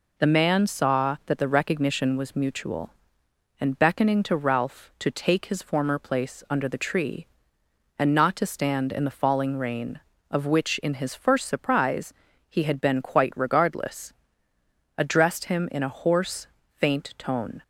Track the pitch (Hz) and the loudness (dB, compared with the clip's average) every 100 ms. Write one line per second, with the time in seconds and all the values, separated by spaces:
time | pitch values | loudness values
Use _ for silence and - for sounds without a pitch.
0 | _ _ 151 160 165 190 202 - 135 135 | _ _ 4 4 4 4 0 0 2 2
1 | 135 143 - 151 139 139 - 151 139 - | 0 -4 -4 -2 2 2 2 0 0 0
2 | 131 131 135 139 135 - 127 82 - _ | -2 -2 -4 -2 -4 -4 -6 -6 -8 _
3 | _ _ _ _ _ _ 139 135 160 - | _ _ _ _ _ _ -4 2 2 4
4 | 214 208 196 165 143 131 123 - - _ | 2 2 0 0 2 0 0 -8 -20 _
5 | 143 - - 185 - 190 - 151 147 143 | -6 -2 0 0 -2 -8 -2 -2 0 -2
6 | - 131 127 - - 143 131 127 - 156 | -2 -4 -4 -10 -4 -2 -2 -4 -4 -2
7 | 127 - - _ _ _ _ _ _ - | -4 -8 -14 _ _ _ _ _ _ 0
8 | 147 151 165 - 196 - 143 139 131 - | 2 6 4 2 -6 -2 -2 0 -2 -2
9 | 139 - 135 139 135 135 123 117 120 - | -4 0 0 2 0 -2 -4 -4 -8 -12
10 | _ _ _ 147 143 160 - - 151 135 | _ _ _ -4 2 2 2 -4 -4 -4
11 | 131 - - 262 - - - 247 131 135 | -6 -2 0 0 0 -6 0 2 2 -2
12 | 165 _ _ _ _ - 147 139 139 131 | -8 _ _ _ _ -2 -2 0 0 0
13 | - 151 135 - 131 143 170 - - - | 2 2 2 -2 0 2 2 -2 -8 -10
14 | - _ _ _ _ _ _ _ _ - | -18 _ _ _ _ _ _ _ _ -6
15 | 147 165 165 - - 175 175 147 135 - | 0 4 4 2 -4 -2 -2 -4 -4 -2
16 | 170 170 185 - - _ _ _ 151 143 | 2 2 0 -10 -14 _ _ _ 0 0
17 | - - - 127 101 135 | -6 -10 -6 -4 -6 -10